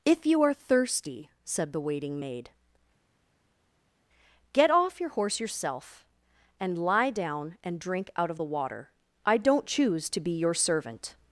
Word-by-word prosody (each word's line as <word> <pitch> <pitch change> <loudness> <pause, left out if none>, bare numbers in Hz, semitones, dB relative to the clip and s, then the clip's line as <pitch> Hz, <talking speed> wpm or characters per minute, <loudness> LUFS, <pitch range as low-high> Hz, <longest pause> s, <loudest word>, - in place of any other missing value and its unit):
"If 325 +2 +4
you 315 0 +5
are 290 -1 +5
thirsty," 255 - 0
said 160 -6 -3
the 160 - -3
waiting 145 -1 -5
maid, 125 - -9 2.0
"get 295 +4 +6
off 355 +1 +4
your 340 - -3
horse 210 -5 -1
yourself, 225 -3 -6 0.5
and 185 -2 -3
lie 200 +9 +3
down 165 - -5
and 175 -2 -6
drink 185 +4 -5
out 170 0 0
of 165 0 -8
the 155 -2 -5
water; 140 -3 -6 0.3
I 215 +2 +6
don't 275 +3 +3
choose 185 - +1
to - - -3
be 170 -1 -3
your 170 0 +1
servant." 155 -10 0
180 Hz, 155 wpm, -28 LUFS, -, 2.0 s, get